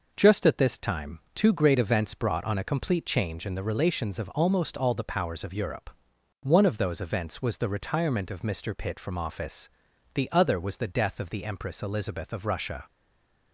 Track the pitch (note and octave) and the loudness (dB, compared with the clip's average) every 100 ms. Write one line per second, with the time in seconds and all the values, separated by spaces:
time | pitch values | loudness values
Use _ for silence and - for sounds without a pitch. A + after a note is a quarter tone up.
0 | _ - G3+ G#3 E3+ - C3 - - E2 | _ 6 6 8 4 4 0 2 -4 -4
1 | D2+ D#2+ _ - A3 F3 D3+ C3 G#2 A2 | -6 -12 _ 2 2 6 6 6 4 2
2 | G#2+ - A2 E2+ - G2+ - C#3 - F3 | 2 -2 0 0 0 -2 0 -2 0 -2
3 | - - F2 E2 F#2+ F2+ G2+ A2 E3+ - | 0 0 0 -4 -4 -2 -2 2 0 0
4 | G#2+ F#2+ G#2+ C#3+ F3 F#3+ E3 - C3 A2+ | -4 -4 -4 0 2 2 0 0 0 0
5 | - G#2 F2 E2 F2+ F#2+ F2 - - - | -2 -4 -4 -4 -6 -4 -4 -6 -12 -20
6 | _ _ _ _ C3+ F3 G#3 G#2+ F#2+ F2 | _ _ _ _ 4 6 6 2 -2 0
7 | F2 G2+ E2 - B2 - G#2+ G2+ - D#3+ | -2 -4 -4 -4 -4 -2 -2 -2 -2 0
8 | E3+ A2+ F#2 F#2+ G#2+ G2 - G2 F#2+ - | 0 0 -4 -6 -4 -4 -4 -4 -6 -6
9 | - F2+ E2 - D2+ - - _ _ _ | -6 -4 -4 -6 -6 -6 -8 _ _ _
10 | _ - B2+ F3 D#3+ F#2 F#2+ - A#2 - | _ -4 0 2 2 2 -2 -4 -4 0
11 | G2+ - F#2 G#2+ G#2+ G2 F#2+ - G2+ G#2+ | 0 -2 -6 -6 -6 -6 -8 -6 -4 -4
12 | G2 E2+ D#2+ G2+ G#2 F2+ - C2+ - _ | -4 -6 -8 -6 -4 -4 -4 -8 -12 _
13 | _ _ _ _ _ | _ _ _ _ _